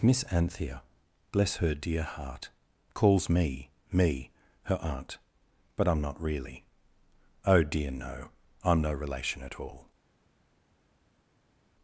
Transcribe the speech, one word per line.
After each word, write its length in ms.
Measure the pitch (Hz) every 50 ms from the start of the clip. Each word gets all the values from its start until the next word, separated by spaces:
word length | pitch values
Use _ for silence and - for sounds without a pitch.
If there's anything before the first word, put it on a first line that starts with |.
| -
Miss 200 | 117 131 - - -
Anthea, 500 | 90 85 85 85 - - 80 67 64 - - _ _ _ _ _ _ _ _ _
bless 260 | - 101 101 95 -
her 180 | - 87 80 73
dear 260 | 73 - 87 80 82
heart! 480 | 78 - - - 71 67 62 - - - _ _ _ _ _ _ _ _ _
calls 340 | - 113 101 98 95 - -
me 400 | 85 90 87 73 65 65 65 - _ _ _ _
me 400 | 92 90 90 82 69 65 65 - _ _ _ _ _ _ _
her 160 | - 95 90
aunt, 380 | - 80 69 65 67 - - - _ _ _ _ _ _ _ _ _ _ _
but 120 | - 101
I'm 140 | 90 82 76
not 180 | 73 73 69 -
really 460 | 80 78 76 69 64 62 64 62 _ _ _ _ _ _ _ _ _ _ _ _ _ _ _ _ -
Oh 160 | 95 95 90
dear 300 | 80 73 80 78 73 67
no! 380 | 65 64 64 64 64 64 64 - _ _ _ _ _ _
I'm 180 | - 92 85 80
no 120 | 76 76
relation 500 | 73 69 73 71 67 65 - - - 65
at 160 | 65 65 - -
all! 300 | 69 65 69 - - _ _ _ _ _ _ _ _ _ _ _ _ _ _ _ _ _ _ _ _ _ _ _ _ _ _ _ _ _ _ _ _ _ _ _ _ _ _ _